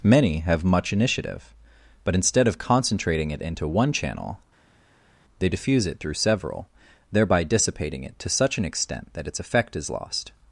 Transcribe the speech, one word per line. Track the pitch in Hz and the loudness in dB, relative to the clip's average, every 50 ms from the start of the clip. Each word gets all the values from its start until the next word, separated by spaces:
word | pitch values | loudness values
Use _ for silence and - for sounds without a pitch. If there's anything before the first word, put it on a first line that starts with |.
| - | 8
Many | 101 117 143 - 90 76 80 | 8 6 6 6 2 0 -2
have | 80 90 82 78 85 | 2 2 0 2 4
much | 92 90 90 - - | 2 2 2 0 0
initiative, | 101 101 117 127 - - - - - - - - - - - _ _ _ _ _ _ _ _ | 0 0 2 0 0 -4 -6 -8 -10 -12 -16 -20 -20 -20 -20 _ _ _ _ _ _ _ _
but | 98 87 | 0 0
instead | 92 87 - - 123 123 113 | 2 0 2 2 4 4 4
of | - | 2
concentrating | - - - 123 127 123 - 107 92 - 87 80 78 78 76 | -2 0 2 2 2 4 0 -2 -2 0 0 0 0 -2 -2
it | 76 - | -4 -6
into | - 82 82 - 80 76 | -6 -6 -4 -4 -4 -2
one | 80 104 123 147 | 0 2 0 2
channel, | 143 - - 67 - - 50 50 - - _ _ _ _ _ _ _ _ _ _ _ _ _ _ _ _ _ _ _ _ | 0 -2 -4 -6 -6 -8 -10 -10 -10 -12 _ _ _ _ _ _ _ _ _ _ _ _ _ _ _ _ _ _ _ _
they | 92 92 | -2 -2
diffuse | 92 - - 131 135 127 101 | -2 -2 0 2 2 2 2
it | 85 - - | 0 -6 -6
through | - 78 73 | -6 -6 -4
several, | - - 107 110 95 80 71 50 - - _ _ _ _ - _ _ _ _ | 0 2 0 0 0 -2 -8 -8 -10 -12 _ _ _ _ -20 _ _ _ _
thereby | - 104 110 90 98 87 85 | 2 2 4 6 4 2 4
dissipating | 76 113 107 - - - - 80 73 71 67 65 | 2 2 2 2 0 -2 -4 -6 -6 -6 -8 -12
it | - - _ | -14 -14 _
to | - - | -6 -4
such | - - 131 139 - | 0 0 0 0 0
an | - 98 | -2 -4
extent | 76 - - - - 65 - - - _ | -4 -4 -6 -8 -6 -8 -10 -10 -12 _
that | 82 71 | -10 -10
its | 73 - - | -8 -10 -10
effect | - - - 120 117 - - | -8 0 0 0 0 0 -6
is | 82 71 - | -8 -6 -6
lost. | 57 50 - - - - - - _ _ _ _ | -8 -8 -8 -8 -8 -10 -10 -10 _ _ _ _